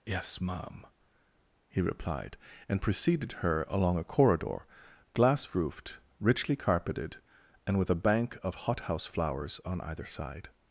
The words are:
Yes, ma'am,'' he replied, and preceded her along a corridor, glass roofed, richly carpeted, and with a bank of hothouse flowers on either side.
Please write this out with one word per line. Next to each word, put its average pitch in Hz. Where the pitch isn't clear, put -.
Yes, -
ma'am,'' -
he -
replied, 71
and -
preceded 156
her 80
along 90
a 82
corridor, 82
glass 127
roofed, -
richly 127
carpeted, -
and 98
with 92
a 90
bank 110
of 92
hothouse -
flowers 76
on 90
either 80
side. 71